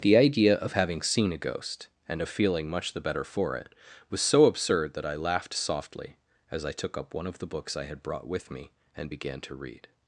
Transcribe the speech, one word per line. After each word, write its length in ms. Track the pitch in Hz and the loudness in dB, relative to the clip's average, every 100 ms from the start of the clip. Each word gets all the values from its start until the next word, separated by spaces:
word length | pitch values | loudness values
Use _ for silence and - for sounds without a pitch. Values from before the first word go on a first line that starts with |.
The 160 | 101 110 | 8 8
idea 380 | 143 135 104 | 8 6 6
of 180 | 104 - | 6 2
having 300 | 107 90 82 | 0 0 -2
seen 280 | - - 98 | -2 0 0
a 60 | 80 | -2
ghost, 500 | 65 - - - - _ - | -6 -6 -10 -12 -16 _ -10
and 140 | 80 | -6
of 60 | - | -6
feeling 380 | - 101 85 78 | 0 2 2 -2
much 260 | 87 - | -6 -6
the 80 | - | -6
better 220 | 76 73 | -4 -4
for 320 | - - 85 | -4 -4 -4
it, 200 | 64 - _ - - _ | -4 -10 _ -20 -20 _
was 100 | 98 | -4
so 260 | - 143 | 4 8
absurd 500 | 143 - - 90 76 | 8 6 0 0 0
that 100 | 76 | -4
I 80 | 73 | -6
laughed 400 | 73 82 90 - | -4 -2 -2 -4
softly, 640 | - - 76 - - - _ _ _ _ | -6 -4 -4 -6 -14 -14 _ _ _ _
as 160 | 80 | -6
I 60 | 73 | -6
took 260 | - - - | -6 -8 -8
up 160 | - | -8
one 140 | 80 90 | -8 -8
of 100 | - | -8
the 80 | |
books 320 | 85 78 - 76 | -8 -8 -8 -8
I 80 | |
had 160 | 71 69 | -8 -10
brought 260 | - 73 - | -8 -8 -6
with 220 | 90 - | -8 -6
me 220 | 65 71 _ _ - | -14 -14 _ _ -12
and 140 | 76 | -10
began 320 | 71 69 67 | -8 -8 -8
to 140 | - | -12
read. 340 | 67 67 - - _ | -12 -12 -14 -20 _